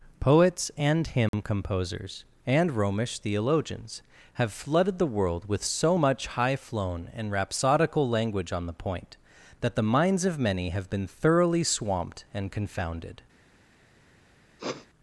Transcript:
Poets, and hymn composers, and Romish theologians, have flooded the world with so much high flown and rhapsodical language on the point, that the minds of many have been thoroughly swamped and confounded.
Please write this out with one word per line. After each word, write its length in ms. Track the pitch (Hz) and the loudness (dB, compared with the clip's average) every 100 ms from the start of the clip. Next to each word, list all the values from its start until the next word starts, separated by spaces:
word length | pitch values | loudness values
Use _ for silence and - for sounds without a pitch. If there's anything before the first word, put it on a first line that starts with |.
| - - | -20 -2
Poets, 520 | 131 156 180 180 - - | 4 6 6 2 -8 -2
and 280 | 147 160 | 0 2
hymn 380 | 156 131 107 107 | 0 2 2 0
composers, 800 | - 104 - 95 92 95 101 - - _ - | -2 -4 -2 -2 -2 -6 -10 -14 -20 _ 0
and 240 | 139 175 | 2 2
Romish 480 | 113 101 101 117 - | 0 0 0 -4 -4
theologians, 800 | 110 101 113 156 - 98 110 - _ - - | -2 -2 2 0 -2 -10 -12 -16 _ -20 -14
have 180 | - 117 | -4 -4
flooded 460 | - 135 160 190 180 | -4 0 2 2 0
the 80 | |
world 420 | 170 104 92 85 98 | 0 2 0 0 -2
with 160 | 101 | -2
so 320 | - - 156 | -2 0 2
much 360 | 180 143 135 - | 4 2 0 -4
high 260 | - 123 | -2 0
flown 560 | 135 - 110 92 85 85 | -2 -4 -4 -2 -4 -8
and 200 | - 107 | -8 -4
rhapsodical 760 | 101 98 - 131 151 160 156 131 | -2 -2 0 2 4 2 2 2
language 440 | 113 113 101 87 | 2 0 -2 -2
on 140 | 90 85 | -4 -4
the 60 | |
point, 440 | 80 101 87 - - _ - - - | -6 -6 -6 -8 -20 _ -20 -20 -6
that 160 | 120 | -4
the 80 | - | 0
minds 420 | 110 127 180 190 | 2 4 4 2
of 140 | 185 156 | 0 0
many 300 | 117 92 90 | 0 0 -2
have 200 | 98 95 | -4 -4
been 200 | 101 95 | -4 -4
thoroughly 560 | - 156 170 175 170 | 0 4 4 4 2
swamped 600 | 160 - 110 92 90 - - | 0 -2 -2 -2 -2 -10 -10
and 200 | 104 98 | -6 -4
confounded. 720 | - 104 - 85 82 - - - _ _ _ _ _ _ _ _ _ _ _ _ _ - - - _ | -4 -4 -4 -4 -6 -10 -16 -20 _ _ _ _ _ _ _ _ _ _ _ _ _ -10 -10 -16 _